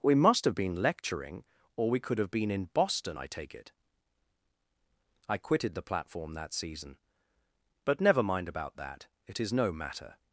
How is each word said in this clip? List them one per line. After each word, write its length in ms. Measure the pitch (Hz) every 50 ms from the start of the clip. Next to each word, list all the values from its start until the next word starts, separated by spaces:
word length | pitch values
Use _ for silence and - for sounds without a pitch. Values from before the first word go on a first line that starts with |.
We 140 | - 143 143
must 300 | 139 156 202 240 - -
have 100 | 139 90
been 260 | - 98 92 87 87
lecturing, 600 | 104 147 175 - - - - 73 67 69 82 110 - _ _ _ _ _ _
or 140 | - 113 117
we 100 | 120 127
could 180 | - - 123
have 140 | 107 104 92
been 180 | - 113 107 104
in 200 | 101 98 95 90 _
Boston, 460 | 151 185 190 - - - 92 78
I 100 | 69 67
take 260 | 71 - - 76 71 -
it. 180 | 57 - - _ _ _ _ _ _ _ _ _ _ _ _ _ _ _ _ _ _ _ _ _ _ _ _ _ _ _ _ _ _ _
I 100 | - 107
quitted 380 | 98 - - 156 151 - 107 80
the 60 | 90
platform 520 | - - 98 85 76 _ - 87 80 78 80
that 180 | 80 80 - -
season. 440 | - - 82 78 76 73 71 67 _ _ _ _ _ _ _ _ _ _ _ _ _ _ _ _ _ _
But 160 | - 143 -
never 220 | 190 202 180 131 110
mind 240 | 98 92 92 90
about 300 | 82 78 82 76 69 _
that, 300 | - 71 67 69 69 - _ _ _ _
it 120 | - 104 -
is 120 | 113 98
no 200 | 117 131 120 98
matter. 440 | 82 80 78 71 - - - - - _ _ _